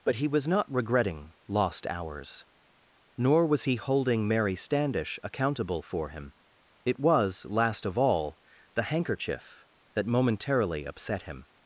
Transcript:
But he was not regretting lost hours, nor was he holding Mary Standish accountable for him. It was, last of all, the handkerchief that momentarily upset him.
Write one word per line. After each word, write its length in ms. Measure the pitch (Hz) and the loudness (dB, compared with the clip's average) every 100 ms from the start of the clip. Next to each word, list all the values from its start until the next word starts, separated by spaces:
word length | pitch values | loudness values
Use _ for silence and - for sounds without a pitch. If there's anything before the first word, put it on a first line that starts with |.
But 120 | - | 0
he 120 | 117 147 | 0 0
was 200 | 147 143 | 0 2
not 240 | 190 - | 0 0
regretting 640 | 127 113 123 101 78 76 _ - | -2 2 2 2 -4 -14 _ -2
lost 380 | 101 95 - | 2 2 0
hours, 600 | - 87 82 73 69 - - _ _ _ _ _ _ - | -6 -6 -6 -8 -10 -12 -16 _ _ _ _ _ _ 0
nor 280 | 127 156 | 4 4
was 180 | 165 147 | 4 2
he 120 | - | 2
holding 520 | 123 - 139 127 113 104 | 0 2 2 2 2 2
Mary 280 | 113 104 | 2 2
Standish 640 | 92 - 143 147 98 76 - | 0 0 0 0 -2 -4 -8
accountable 600 | - - 135 139 90 85 | -8 -2 -2 0 -2 -4
for 280 | - 87 76 | -2 -4 -4
him. 240 | 76 71 _ _ _ _ _ | -8 -14 _ _ _ _ _
It 160 | 123 127 | -4 0
was, 460 | 151 151 101 92 | 2 4 2 0
last 400 | - 107 113 107 | 0 0 2 0
of 120 | 101 92 | -2 2
all, 420 | 131 87 76 - _ - _ | 2 2 -2 -8 _ -20 _
the 100 | - | -6
handkerchief 840 | 110 160 170 101 - 67 - - - _ _ | -2 -2 -2 -2 -4 -6 -8 -20 -20 _ _
that 140 | - 101 | -4 0
momentarily 760 | 120 127 107 - 131 98 80 | 2 4 2 0 0 2 -2
upset 380 | 71 - - 101 | -6 -4 -4 -4
him. 240 | - 69 - _ | -6 -12 -14 _